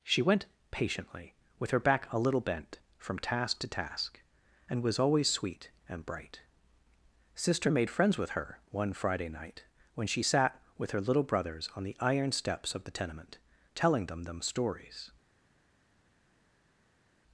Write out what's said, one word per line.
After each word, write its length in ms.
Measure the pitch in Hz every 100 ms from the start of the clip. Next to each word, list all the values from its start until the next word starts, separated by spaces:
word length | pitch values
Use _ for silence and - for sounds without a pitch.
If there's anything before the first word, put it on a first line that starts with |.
She 180 | - -
went 240 | 135 202 - _ _
patiently, 640 | - 113 - - 85 87 _ _ _
with 120 | 120
her 80 | 123
back 320 | 139 135 -
a 80 | 113
little 220 | 127 131
bent, 380 | 107 82 71 - _ _
from 220 | - 92
task 400 | - 120 123 -
to 80 | -
task 540 | - 80 - - - _ _ _ _ -
and 140 | 123
was 160 | 120 104
always 280 | 139 151 139
sweet 440 | - 98 82 - _ -
and 160 | 87
bright. 360 | 82 82 - - - _ _ _ _ _ _ _ _
Sister 340 | - - 165 151
made 200 | 135 113
friends 280 | - 202 175
with 140 | 87
her 280 | - 76 - _
one 240 | 101 104
Friday 340 | 92 98 92 85
night 380 | 78 80 - - _ _
when 120 | - 104
she 160 | -
sat 400 | - 139 131 - _ -
with 140 | 117
her 100 | 104
little 220 | 101 139
brothers 460 | 135 101 85 80 - -
on 80 |
the 120 | 98 -
iron 320 | 127 139 139
steps 420 | 123 - 85 -
of 100 | 98
the 60 | -
tenement, 480 | - 90 78 - - _ _ _
telling 340 | - 165 139 82
them 180 | 82
them 160 | 85 85
stories. 680 | - - 120 - - - - _ _ _ _ _ _ _ _ _ _ _ _ _ _ _ _ _ _ _ _ _ _